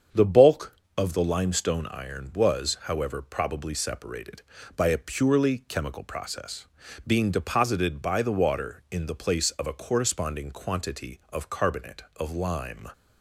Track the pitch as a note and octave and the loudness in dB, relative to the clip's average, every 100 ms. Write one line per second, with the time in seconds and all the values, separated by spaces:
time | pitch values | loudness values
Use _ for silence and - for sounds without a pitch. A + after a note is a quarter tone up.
0 | _ G#2+ G#2 F#2 C#3+ D#3 - _ _ - | _ 4 8 10 10 8 -10 _ _ -4
1 | F#2+ E2+ E2+ E2+ F#2 F2+ F#2+ E2 D#2 C2+ | -2 0 0 2 0 0 -2 -2 -4 -10
2 | C2+ C2+ C2+ F#2+ A2 C2+ C2+ - - D#2+ | -12 -12 -10 2 2 2 -4 -6 -4 -4
3 | C#2+ C#2 - - D2+ D#2 D#2+ D2 - - | -2 -6 -8 -4 -4 -4 -6 -6 -6 -8
4 | A#1 A#1+ - - _ - - - E2+ D#2+ | -12 -14 -14 -18 _ -20 -12 0 2 2
5 | - - C3 C#3 C#3 B2+ _ - D2 C2+ | -2 0 4 6 4 0 _ -4 -4 -8
6 | - - - - - - - _ - - | -12 -10 -10 -12 -12 -14 -16 _ -20 -16
7 | - A2+ G#2+ F#2 - A#2+ A#2+ G2 F2 D2 | 0 2 2 0 0 2 2 2 0 -2
8 | E2+ G2 A#2+ G2 E2+ C2+ C2+ - _ F2+ | -2 0 0 2 2 2 -6 -12 _ -6
9 | D#2+ D#2+ - E2+ - - - - - A#2+ | -6 -4 -2 0 -2 -4 -8 -8 -2 0
10 | B2 - D#2 D2 C#2+ - - F#2 F2 D2 | 0 -2 -4 -6 -10 -10 -6 -4 -4 -8
11 | B1+ B1+ _ D#2 - - F#2+ D2+ B1 - | -12 -14 _ -10 -8 -2 -2 -2 -12 -18
12 | - - D#2 E2+ F2+ D#2+ B1+ A1 - - | -20 -10 -6 -4 -4 -4 -8 -14 -18 -20
13 | _ _ | _ _